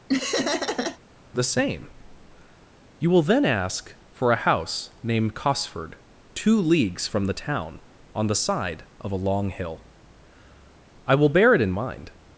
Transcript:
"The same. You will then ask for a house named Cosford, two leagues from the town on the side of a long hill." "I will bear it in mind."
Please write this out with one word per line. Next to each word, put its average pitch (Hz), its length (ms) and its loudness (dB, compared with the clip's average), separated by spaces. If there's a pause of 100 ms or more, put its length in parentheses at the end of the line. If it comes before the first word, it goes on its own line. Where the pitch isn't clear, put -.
(1300)
"The 123 80 0
same. 254 460 -2 (1080)
You 170 140 0
will 180 100 6
then 220 240 4
ask 101 480 -2 (160)
for 123 220 0
a 113 100 2
house - 520 -2 (100)
named 110 320 0
Cosford, 90 640 -4 (360)
two 220 280 2
leagues 147 480 2
from 101 180 0
the 95 160 -2
town 82 400 -6 (320)
on 110 140 -2
the 104 140 0
side 95 440 -4 (140)
of 95 120 -8
a 92 120 -4
long 98 260 0
hill." 82 340 -8 (1200)
"I 131 80 6
will 147 140 4
bear 208 260 6
it 143 60 2
in 92 100 2
mind." 98 400 -6 (260)